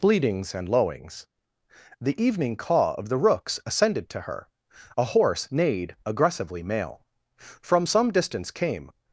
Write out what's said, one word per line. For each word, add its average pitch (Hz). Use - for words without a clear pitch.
Bleatings 131
and 90
lowings, 87
the 135
evening 180
caw 123
of 107
the 127
rooks 202
ascended 190
to 98
her; 58
a 120
horse 123
neighed, 131
aggressively 104
male. 95
From -
some 233
distance 160
came 92